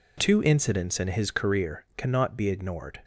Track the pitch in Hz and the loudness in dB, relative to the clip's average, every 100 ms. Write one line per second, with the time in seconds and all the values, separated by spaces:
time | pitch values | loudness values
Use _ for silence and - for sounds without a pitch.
0 | _ - - 208 151 147 - 98 90 - | _ -2 2 4 6 4 2 0 -2 -2
1 | 92 92 101 - 104 98 85 73 _ - | -2 -2 -2 0 0 0 -2 -6 _ -6
2 | 131 127 131 113 101 95 95 85 69 - | -2 0 0 -2 -2 -2 -6 -8 -10 -16